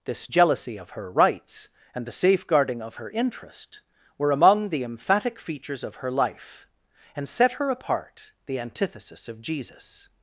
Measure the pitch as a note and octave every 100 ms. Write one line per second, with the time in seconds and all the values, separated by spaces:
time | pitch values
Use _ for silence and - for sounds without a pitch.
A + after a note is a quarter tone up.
0 | - A#2+ - F3 F3 C3+ - G#2 F2+ -
1 | F#2+ A2 F#3 G2+ - - - _ _ B2+
2 | A#2+ - F#3 F#3+ - D#3 C3 A#2+ A2+ -
3 | A2 G#3+ B3 - E3+ - - - _ _
4 | _ _ D3 C#3 F3 G#3+ G#3 D#3 A#2+ A#2
5 | - G3+ A#3+ A#3 - D3 - C#3 A#2 -
6 | C3 C3 A#2+ F2+ - - _ _ _ _
7 | _ - C#3 - B3 - C#4 C4 - A#2
8 | - - - _ - C3 A#2+ - F#3 G#2+
9 | - D#3+ - A2+ A#2+ D#3 - - - -
10 | - _